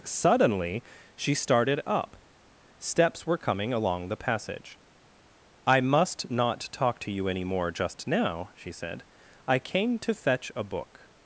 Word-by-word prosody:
Suddenly 90 -3 +3 0.3
she 145 - 0
started 140 0 +3
up - - -2 0.6
steps 170 0 +2
were 170 +1 +2
coming 105 -5 -2
along 90 -7 -1
the - - -4
passage. - - -5 0.9
"I 130 0 +7
must 145 +4 +2
not 120 -1 0
talk 125 -2 0
to 105 - -6
you 95 -1 -3
any 95 0 -2
more 90 -1 -1
just 85 - -5
now," - - 0
she - - -12
said, - - -9 0.4
"I 130 0 +4
came 220 - 0
to 225 0 -1
fetch 130 -7 0
a 110 - -3
book." 100 - -10
120 Hz, 150 wpm, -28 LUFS, 95-145 Hz, 0.9 s, I